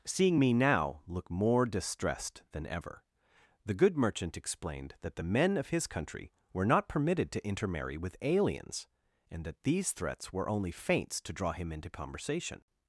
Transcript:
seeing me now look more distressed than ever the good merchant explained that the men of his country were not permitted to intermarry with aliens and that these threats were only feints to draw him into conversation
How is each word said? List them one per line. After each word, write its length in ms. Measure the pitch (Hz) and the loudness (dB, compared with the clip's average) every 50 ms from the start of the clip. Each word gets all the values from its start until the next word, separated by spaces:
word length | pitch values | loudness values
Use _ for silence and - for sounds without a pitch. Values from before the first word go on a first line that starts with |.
| _ | _
seeing 360 | - - - 190 185 175 147 | -6 2 4 4 6 8 6
me 140 | 139 127 120 | 6 6 6
now 480 | 117 131 139 135 87 76 71 - - _ | 6 6 6 6 4 2 0 -4 -8 _
look 220 | - 87 90 - - | -6 -6 -6 -4 -4
more 360 | 87 90 104 113 120 123 127 | 0 2 4 4 6 4 4
distressed 760 | 113 98 95 - - - - - 82 67 - - - _ - _ _ | 2 0 -2 -2 -4 -6 -2 0 0 0 -2 -6 -10 _ -14 _ _
than 140 | - 78 78 | -8 -8 -6
ever 380 | - - 87 - - - - _ _ _ _ _ _ _ _ _ _ _ _ _ | -4 -6 -6 -6 -8 -14 -14 _ _ _ _ _ _ _ _ _ _ _ _ _
the 80 | 104 101 | -4 4
good 240 | 92 175 208 175 | 6 6 6 6
merchant 400 | 147 123 104 - - 95 85 - | 4 2 2 2 0 -4 -4 -4
explained 580 | 82 - - - _ - 85 73 67 69 67 - _ | -6 -8 -8 -8 _ -6 -6 -6 -6 -10 -12 -12 _
that 140 | - 82 - | -8 -8 -6
the 80 | - | -4
men 360 | - 85 101 123 165 190 202 | -2 0 2 4 4 4 2
of 120 | 160 131 - | 0 -2 -2
his 180 | 165 170 - | -2 -2 -2
country 460 | - - 87 76 - - - - - _ _ _ _ | -4 -6 -6 -6 -6 -10 -12 -12 -14 _ _ _ _
were 120 | - 92 95 | -2 0 2
not 240 | 107 147 196 - - | 4 4 2 2 0
permitted 420 | - 156 143 160 185 165 - - | -2 0 2 2 2 0 0 -2
to 160 | - - - | -4 -6 -4
intermarry 500 | 104 98 - 113 95 87 76 65 65 69 | -4 -2 -2 -2 -2 -2 -4 -4 -4 -6
with 200 | 80 87 92 - - | -6 -6 -8 -8 -6
aliens 680 | - 139 170 196 202 127 73 - 50 - - - - _ _ _ _ _ _ _ _ _ | -2 0 2 2 2 0 -2 -4 -8 -10 -12 -12 -12 _ _ _ _ _ _ _ _ _
and 140 | 82 82 80 | -10 -8 -8
that 180 | 82 76 _ | -8 -10 _
these 300 | _ 127 165 196 190 - | _ 0 0 2 0 -4
threats 400 | - - 92 71 64 _ - - | -4 -4 -4 -4 -4 _ -10 -8
were 160 | - 92 - - | -4 -4 -2 0
only 220 | 107 104 98 87 | 0 -2 -2 -2
feints 500 | - - - - 180 131 - _ - - | -6 -6 0 0 0 0 0 _ -8 -8
to 120 | _ - | _ -8
draw 200 | 85 - 92 85 | -6 -2 -2 -2
him 200 | 80 87 87 82 | -2 -2 -6 -6
into 160 | 80 78 78 85 | -6 -8 -10 -10
conversation 760 | - - 73 67 69 - - - 143 175 - - - - _ _ _ _ _ | -10 -8 -8 -8 -8 -8 -6 -4 -4 -4 -4 -8 -10 -12 _ _ _ _ _